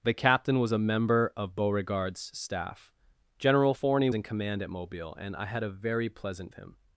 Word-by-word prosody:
The 115 - +3
Captain 130 +2 +4
was 120 -2 +1
a 110 - +2
member 115 +2 +3
of 100 -4 -6
Beauregard's 100 -3 -2
staff. - - -7 0.4
General 135 0 +5
Forney 135 0 +3
in 110 -2 -2
command 105 -1 -4
at 95 - -6
Mobile 90 -3 -9
and 100 0 -8
I 105 - -6
had 115 +2 -4
a 105 - -3
very 115 +4 -2
pleasant 95 -4 -10
him. - - -19
105 Hz, 180 wpm, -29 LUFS, 100-115 Hz, 0.4 s, General